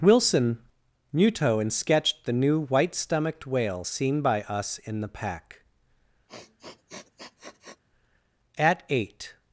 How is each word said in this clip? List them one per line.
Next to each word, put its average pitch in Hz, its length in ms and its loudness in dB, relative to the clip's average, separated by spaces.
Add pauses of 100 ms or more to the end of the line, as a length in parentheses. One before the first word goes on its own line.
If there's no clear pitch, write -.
Wilson 160 560 4 (560)
muto 147 480 2
and 110 100 -2
sketched - 540 0
the 123 80 -2
new 143 280 2
white 143 340 0
stomached 156 500 -4
whale 110 400 -2
seen 139 380 -2
by 113 200 0
us 104 420 -6
in 107 180 -6
the 107 60 -6
pack. - 520 -10 (3000)
At 165 320 2
eight. - 460 -4 (180)